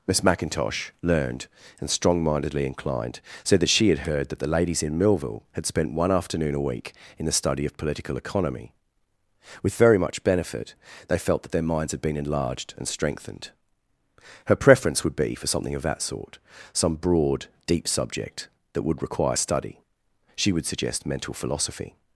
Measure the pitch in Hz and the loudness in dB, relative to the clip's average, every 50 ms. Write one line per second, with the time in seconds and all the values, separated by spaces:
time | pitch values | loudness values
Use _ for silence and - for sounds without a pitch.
0 | _ - 95 - - 95 85 - - 76 - 80 62 53 - - - - _ _ | _ 0 0 4 4 4 2 2 -2 -4 -2 -2 -2 -2 -4 -6 -8 -10 _ _
1 | - 85 85 78 69 62 62 64 - _ _ _ - - - _ - 71 - - | 0 2 2 4 2 0 -4 -8 -10 _ _ _ -20 -20 -14 _ -6 -4 -4 2
2 | - 87 87 85 82 78 76 73 71 76 73 71 69 67 67 - - 73 65 60 | 2 2 4 4 2 2 2 0 0 -2 -2 -2 -2 -2 -4 -6 -6 -4 -4 -4
3 | 55 60 - - _ - - - - - 104 90 82 78 - - 113 101 82 71 | -4 -6 -10 -12 _ -20 -20 -10 2 4 4 6 6 4 4 4 6 4 4 2
4 | - 80 76 71 69 - 76 - 69 71 80 82 87 85 82 - 80 76 76 82 | 0 -2 -2 -2 -2 -4 -6 -6 -2 0 2 2 2 2 0 -2 -2 -2 0 4
5 | 95 107 101 78 71 58 53 53 _ _ _ - 78 - - - 80 60 67 80 | 4 4 4 2 0 -6 -8 -10 _ _ _ -6 -6 -2 -2 0 -2 0 0 -2
6 | 85 95 95 90 87 - - 82 78 73 71 71 69 69 62 58 - - - - | 2 2 2 2 0 -2 -4 -2 -2 -2 0 -2 -2 -2 -4 -6 -10 -14 -20 -20
7 | - - - _ 78 80 76 - - 73 69 69 73 71 _ - 78 76 71 - | -20 -20 -12 _ -4 -2 -2 0 0 0 0 0 -2 -4 _ -4 -4 -4 -4 -4
8 | - - 67 62 - - - 101 90 71 64 55 55 - _ _ _ _ _ _ | -6 -6 -6 -6 -6 -2 -2 0 0 0 -4 -6 -12 -16 _ _ _ _ _ _
9 | _ _ _ _ _ _ _ _ _ - - - - - - - 117 117 110 92 | _ _ _ _ _ _ _ _ _ -20 -14 -4 -4 -4 4 6 6 8 8 6
10 | 87 - - - _ 101 92 90 76 - - 58 57 - - _ _ - - - | 4 -2 -4 0 _ 2 2 2 0 -4 -8 -8 -10 -10 -16 _ _ -20 -20 -20
11 | - - 87 85 - - 85 - - - - 85 82 80 82 78 78 78 - 71 | -4 -2 -2 -2 2 0 0 0 -2 -4 -2 -2 0 0 0 -2 -2 -4 -6 -4
12 | - 78 73 73 71 71 73 71 67 64 64 - - - - - - - - - | -2 -2 -2 -2 -2 -2 -2 -2 -2 -2 -4 -8 -10 -14 -12 -10 -8 -8 -4 -2
13 | 80 76 62 - - - 50 - - - _ _ _ _ _ _ _ _ _ _ | -2 -2 -2 -6 -12 -16 -16 -16 -16 -18 _ _ _ _ _ _ _ _ _ _
14 | _ _ _ _ - - - - _ - 101 - - 139 131 120 - 82 69 - | _ _ _ _ -20 -20 -20 -12 _ 2 2 6 10 8 8 8 8 -2 -2 0
15 | - 80 67 - 64 57 62 - - - - 73 - - 71 69 71 78 - - | -2 -2 0 0 -2 -2 -2 -4 -4 -2 -2 -2 -2 -2 -4 -2 -2 -4 -4 -4
16 | - - - 50 - - - - _ _ - - - - _ - - 85 80 78 | -6 -8 -8 -10 -12 -14 -18 -20 _ _ -20 -20 -20 -8 _ 0 0 0 0 0
17 | 82 90 87 82 73 69 69 65 - - _ _ _ - 85 82 - - - - | 2 4 4 4 4 2 0 -2 -4 -12 _ _ _ 0 0 0 0 -2 -2 -2
18 | 64 57 - - 50 - _ - - - _ _ _ _ _ - - 78 78 67 | -2 -4 -6 -8 -8 -8 _ -14 -16 -16 _ _ _ _ _ -4 -2 -2 -2 -2
19 | 69 - - - 80 65 62 - - - 78 67 - - - - _ _ _ _ | -4 -6 -2 0 0 0 0 -2 -2 -2 -2 -2 -2 -6 -14 -16 _ _ _ _
20 | _ _ _ _ _ _ _ - - 104 90 82 - - - - 65 60 - - | _ _ _ _ _ _ _ 0 0 2 2 2 -2 -4 -4 -4 -4 -4 -4 -6
21 | - 76 67 64 - - - - - 62 71 73 - - - - - - _ _ | -6 -6 -6 -6 -6 -8 -8 -6 -4 -4 -2 -2 -4 -6 -6 -10 -12 -14 _ _
22 | _ _ _ | _ _ _